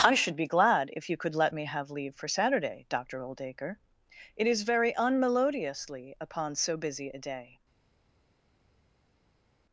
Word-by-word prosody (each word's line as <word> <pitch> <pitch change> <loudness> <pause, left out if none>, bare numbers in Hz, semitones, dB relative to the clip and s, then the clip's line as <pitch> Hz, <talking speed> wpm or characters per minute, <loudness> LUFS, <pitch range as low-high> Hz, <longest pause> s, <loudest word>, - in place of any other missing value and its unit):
"I 250 - +9
should 180 -9 +4
be 160 +1 -1
glad 145 -4 +5
if 160 +1 -7
you 170 - -1
could 165 -1 -4
let 160 0 +3
me 150 -1 -6
have 145 -1 -5
leave 140 -1 -7
for 155 - -8
Saturday, 275 - +1
Doctor 130 +1 -4
Oldacre." 130 +9 -9 0.6
"It 220 +2 +2
is 235 -3 +3
very 235 +1 +3
unmelodiously 245 - 0
upon 155 -2 -6
so 165 +3 +1
busy 145 -3 -6
a 135 - -13
day." 130 -2 -10
155 Hz, 150 wpm, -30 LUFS, 140-230 Hz, 0.6 s, I